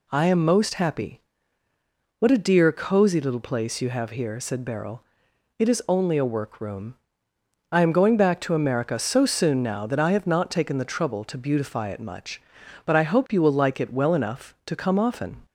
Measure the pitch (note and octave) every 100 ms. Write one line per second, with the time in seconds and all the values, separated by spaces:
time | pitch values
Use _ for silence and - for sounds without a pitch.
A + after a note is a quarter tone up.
0 | _ C#3 E3+ F3+ D#3+ F#3+ G#3+ - E3+ -
1 | G#2+ - _ _ _ _ _ _ _ _
2 | _ _ A#3 C4 F3 F#3 E3 D#3 - G3
3 | G#3 E3+ C#3 B2 - B2 A2+ - B2+ B2
4 | A2+ A2+ A#2 A2+ - B2 B2+ G#2+ G#2 A2+
5 | _ _ _ _ _ _ A3+ A#3 - F#3
6 | F#3 D3+ C3 A2 G#2+ - G#2+ G2+ G#2+ B2+
7 | _ _ _ _ _ _ _ E3+ E3+ E3+
8 | G3+ A3+ F#3+ F3 - D#3+ C#3+ B2 A#2+ A#2
9 | - B3+ C#4 - E3 C3 A#2+ G2+ G#2+ C3+
10 | D#3+ G3+ F3+ E3 F3+ F3 D3+ C#3 B2+ -
11 | D#3+ G#2+ G#2+ C3 C3+ D3 C3+ A#2+ G#2 -
12 | A2 F#2 - - _ - - - - D#3+
13 | D#3 A3+ C4 F#3+ D#3 C#3 C#3 - B2+ B2
14 | D3 F3 G#2+ B2+ - _ - E3 F#3 F#3+
15 | A#3 - G2 A2+ -